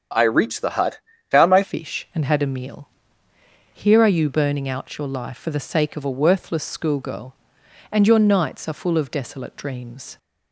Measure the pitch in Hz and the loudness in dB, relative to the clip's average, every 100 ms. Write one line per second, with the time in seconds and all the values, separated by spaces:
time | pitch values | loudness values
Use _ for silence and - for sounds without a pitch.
0 | _ 117 117 123 226 - 92 - 95 - | _ 2 4 2 0 -4 -4 0 -2 -4
1 | _ _ _ 139 175 190 202 - - - | _ _ _ 4 6 6 2 -8 -8 -12
2 | - 165 135 151 139 131 127 - 143 _ | -8 -6 0 0 0 -4 -10 -14 -18 _
3 | _ _ _ _ _ _ _ - 208 220 | _ _ _ _ _ _ _ -4 4 6
4 | 220 170 151 151 143 143 139 131 - - | 6 4 0 0 0 -2 -4 -6 -8 -8
5 | 143 135 123 120 - 143 - 160 151 143 | -6 -6 -8 -8 -6 -6 -2 0 0 -2
6 | 135 131 156 190 - 165 - - 160 143 | -6 0 2 2 -2 -6 -6 -6 -2 -2
7 | 131 104 127 _ _ _ _ - - 214 | -4 -10 -12 _ _ _ _ -20 -6 2
8 | 202 226 208 196 151 - - 147 180 165 | 4 6 4 2 0 -6 -10 -6 -2 -2
9 | 139 147 123 139 123 - 143 127 120 127 | -2 -6 -6 -10 -12 -10 -10 -8 -10 -14
10 | - - _ _ _ | -18 -20 _ _ _